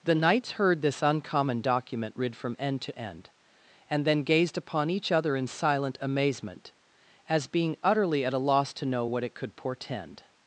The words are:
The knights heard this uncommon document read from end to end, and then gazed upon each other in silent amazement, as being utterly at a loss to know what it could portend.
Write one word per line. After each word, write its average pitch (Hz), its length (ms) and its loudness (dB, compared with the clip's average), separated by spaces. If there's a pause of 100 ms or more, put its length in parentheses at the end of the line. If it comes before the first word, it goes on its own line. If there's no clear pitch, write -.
The 165 120 2
knights 170 380 2
heard 180 280 2
this 143 220 0
uncommon 143 580 2
document 120 540 -2
read 123 180 -2
from 120 240 -6
end 139 260 -4
to - 140 -10
end, 98 340 -12 (580)
and 147 160 0
then 151 180 2
gazed 160 340 2
upon 156 320 -2
each 190 220 -2
other 160 240 2
in 131 100 -2
silent 139 540 -2
amazement, 135 720 -2 (560)
as 156 200 0
being 165 360 0
utterly 180 400 2
at 127 100 0
a 135 60 0
loss 139 360 2
to - 100 -6
know 127 200 0
what 120 200 -2
it 120 100 -8
could 117 220 -10
portend. 113 680 -8 (240)